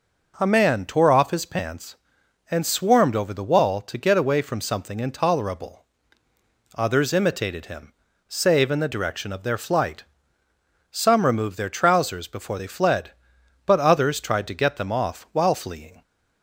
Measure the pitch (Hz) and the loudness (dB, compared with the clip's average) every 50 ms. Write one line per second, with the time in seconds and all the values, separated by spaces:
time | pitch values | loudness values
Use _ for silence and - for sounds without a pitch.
0 | _ _ _ _ _ _ _ - 196 190 208 220 214 170 123 101 90 - - 151 | _ _ _ _ _ _ _ -2 0 2 4 4 4 4 2 0 -4 -2 2 4
1 | 165 156 131 131 143 - - 165 - _ - - 87 80 85 90 - - - _ | 6 6 6 6 4 2 -2 -6 -6 _ -6 -6 -6 -6 -10 -12 -14 -18 -20 _
2 | _ _ _ _ _ _ _ _ _ _ 170 170 160 - - - 185 202 240 247 | _ _ _ _ _ _ _ _ _ _ -2 -2 -2 -2 -4 -2 2 4 6 6
3 | 208 135 110 107 104 98 101 98 98 107 160 196 151 101 95 104 - - - 120 | 6 4 2 -2 -2 -4 -6 -8 -2 2 4 4 4 4 0 -4 -6 -8 -12 -2
4 | - 185 202 190 139 131 139 147 139 - 120 107 - - 113 101 - - 101 107 | 2 2 4 4 4 2 0 0 0 -2 -6 -6 -4 -4 -4 -4 -4 -8 -8 -6
5 | 120 131 127 - 160 170 175 151 107 98 90 85 - - - _ _ _ _ _ | -6 -6 -4 0 0 2 2 0 -2 -4 -6 -6 -10 -14 -14 _ _ _ _ _
6 | _ _ _ _ _ _ _ _ _ _ _ _ _ _ - - 113 113 127 139 | _ _ _ _ _ _ _ _ _ _ _ _ _ _ -6 -4 -2 2 2 2
7 | 147 123 160 185 202 175 - - 110 98 85 82 - - 87 76 78 - _ _ | 2 2 0 0 0 0 -2 -2 -6 -6 -6 -10 -12 -12 -14 -14 -14 -20 _ _
8 | _ _ _ _ _ _ - - - 185 165 143 135 127 147 147 156 147 123 107 | _ _ _ _ _ _ -10 0 2 2 4 4 2 2 0 -2 -2 -4 -4 -4
9 | 95 85 - - - 104 95 95 98 123 120 107 - - 175 165 127 82 78 - | -4 -4 -6 -8 -10 -8 -10 -6 -4 -4 -4 -4 -2 -2 0 0 0 -2 -6 -14
10 | - _ _ _ _ _ _ _ _ _ _ _ _ _ _ _ _ _ - - | -20 _ _ _ _ _ _ _ _ _ _ _ _ _ _ _ _ _ -10 -2
11 | - 226 233 220 190 135 117 110 110 107 92 110 104 95 - - - 175 180 180 | 2 2 2 4 4 2 2 0 -4 -6 -6 -8 -8 -8 -4 0 2 2 4 2
12 | - - 95 90 85 - - - - - 107 95 95 90 - - 185 180 135 95 | 0 -2 -6 -10 -12 -12 -14 -16 -10 -8 -8 -8 -8 -12 -4 0 2 2 2 0
13 | - - _ _ _ _ _ _ _ _ _ _ _ - 202 165 143 151 160 147 | -2 -8 _ _ _ _ _ _ _ _ _ _ _ 2 2 4 6 4 4 4
14 | 131 143 147 - - - 110 104 98 - 98 87 139 143 - - 98 95 107 127 | 2 -2 -2 -6 -4 -2 -2 -2 -2 -6 -4 -2 -2 -2 -2 -4 -6 -4 -2 -2
15 | 117 85 - - - _ _ 156 170 185 156 - - 95 87 76 80 - - - | -2 -4 -6 -10 -20 _ _ 0 0 0 0 -2 -6 -12 -12 -14 -16 -20 -20 -20
16 | _ _ _ _ _ _ _ _ | _ _ _ _ _ _ _ _